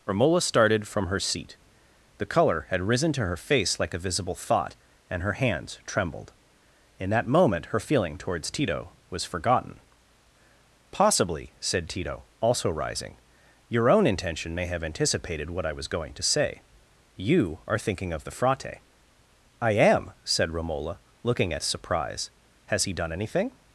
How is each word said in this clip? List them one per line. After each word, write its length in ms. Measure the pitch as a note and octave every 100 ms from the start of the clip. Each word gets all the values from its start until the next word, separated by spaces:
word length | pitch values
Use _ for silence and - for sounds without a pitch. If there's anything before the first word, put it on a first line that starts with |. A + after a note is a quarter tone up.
Romola 360 | - G2 C#3 F3
started 460 | - B2 G#2+ A2 G#2
from 200 | G#2 F#2
her 120 | F#2+
seat. 380 | - - - - _ _ _ _ _ _
The 80 |
colour 420 | G#2 E3 C#3+ E2 -
had 120 | F#2
risen 320 | F#2+ B2 E3
to 120 | C3+
her 120 | F#2+ F2
face 420 | - C#3+ F2+ -
like 140 | F2+
a 60 | F2+
visible 360 | F#2 F2+ F#2
thought, 400 | E2+ - A2 - - _ _ _
and 120 | F2+
her 120 | F#2+
hands 460 | G2+ B2+ D#2+ A1 -
trembled. 480 | - - F2 G#1+ - _ _ _ _ _ _ _
In 100 | F#2
that 160 | A2 G2
moment 400 | C#3+ E3 E2+ -
her 120 | A2
feeling 380 | - C#3+ F2 D2
towards 320 | - E2+ -
Tito 440 | - B2 C#2 - - _
was 160 | F2+
forgotten. 540 | - F2 A2 B2 G1+ - _ _ _ _ _ _ _ _ _ _ _
"Possibly," 640 | - G#3 - G#3 D#2 B1 _
said 280 | - F#2+ D#2+
Tito, 360 | F#2+ D2 C2 - _
also 280 | A2+ A#2+ G#2+
rising, 480 | D#2 B1 - G#1 - _ _ _ _ _
"your 200 | A#2 A#2
own 180 | G3+ E3+
intention 480 | F#2 F2+ D#2+ E2
may 100 | E2+
have 180 | F2 F2
anticipated 680 | D#2+ - D3+ G2 - E2 D#2
what 160 | F2
I 80 | D#2+
was 140 | C#2+ -
going 260 | F2+ D2
to 80 | -
say. 380 | - D3+ B2 - _ - _ _ _
You 440 | - F#2+ F3 F#2 D2+ -
are 120 | G#2
thinking 320 | - F#2 F#2
of 120 | D#2+
the 80 | -
Frate." 500 | - B2 C3+ - - _ _ _ _ _ _ _ _
"I 100 | A#2
am," 400 | G#2 E3+ G#3+ F#2 -
said 280 | - - F2
Romola, 480 | E2 E2 D2 D#2 E2+ _ _
looking 300 | A#2 A#2 G2
at 100 | D2
surprise. 680 | - - - F2 B1 G1+ - _ _ _ -
"Has 180 | G2+
he 100 | -
done 180 | F2 E2
anything? 440 | E2 G#2+ E3 B3 - _